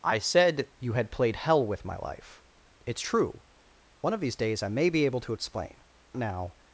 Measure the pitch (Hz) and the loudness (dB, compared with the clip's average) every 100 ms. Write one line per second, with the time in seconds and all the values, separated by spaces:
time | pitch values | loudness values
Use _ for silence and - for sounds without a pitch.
0 | - 110 - 175 180 147 127 - 123 113 | 0 0 4 4 4 2 -6 -6 -2 -2
1 | 110 - 120 107 160 160 110 98 92 90 | -2 0 0 0 4 4 4 -2 -6 -8
2 | 71 - - - - _ _ _ - 117 | -8 -10 -16 -20 -20 _ _ _ -8 -6
3 | - 233 131 - - - _ _ _ _ | -2 0 0 -4 -20 -20 _ _ _ _
4 | 156 214 143 - 110 107 98 113 175 160 | -2 0 -2 0 -2 0 -2 0 2 4
5 | 143 127 - 110 - 107 - - - _ | 2 0 -4 -6 -6 -8 -8 -12 -20 _
6 | _ 127 113 90 90 - - | _ -4 -4 -4 -8 -10 -20